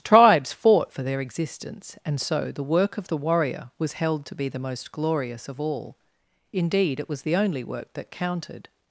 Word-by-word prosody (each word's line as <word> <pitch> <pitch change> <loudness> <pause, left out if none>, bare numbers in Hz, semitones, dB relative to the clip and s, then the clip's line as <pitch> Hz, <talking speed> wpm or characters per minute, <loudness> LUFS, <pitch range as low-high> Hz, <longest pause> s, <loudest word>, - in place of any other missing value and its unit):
Tribes 215 - +9
fought 220 -2 +5
for 135 - -7
their 135 +1 -2
existence, 165 - -8
and 150 -4 -2
so 155 +4 -1
the 145 - -6
work 175 +9 +2
of 205 - -6
the 160 - -2
warrior 155 -4 0
was 155 -3 -3
held 160 -3 -2
to - - -12
be 140 -1 -3
the 130 - -8
most 130 -2 -7
glorious 145 -7 -3
of 140 0 -11
all; 150 -5 -5 0.6
indeed, 180 -4 +1
it 145 - -5
was 150 -4 -6
the 155 +3 0
only 185 -10 0
work - - -9
that - - -10
counted. 180 -2 -6
155 Hz, 195 wpm, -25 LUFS, 135-175 Hz, 0.6 s, Tribes